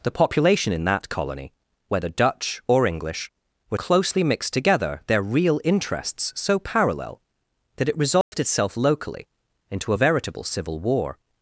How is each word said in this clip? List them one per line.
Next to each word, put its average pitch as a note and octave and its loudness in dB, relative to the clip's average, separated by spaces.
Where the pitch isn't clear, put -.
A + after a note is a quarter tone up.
The - -2
population D#3+ 2
in E2 -2
that F#2+ 0
colony, C#2 -6
whether F2 -2
Dutch - 0
or B2 4
English, D#2+ -6
were G#2+ -2
closely F#3 2
mixed C#3 0
together C3 0
their G#2+ 4
real D3+ 0
interests - -2
so G3+ -2
parallel G2 -2
that C#3 0
it - -2
resolved D#3+ 0
itself G#2+ 0
locally C#3+ 0
into G2 -2
a G2+ 4
veritable C3 0
civil D#2+ -6
war. F#2+ -2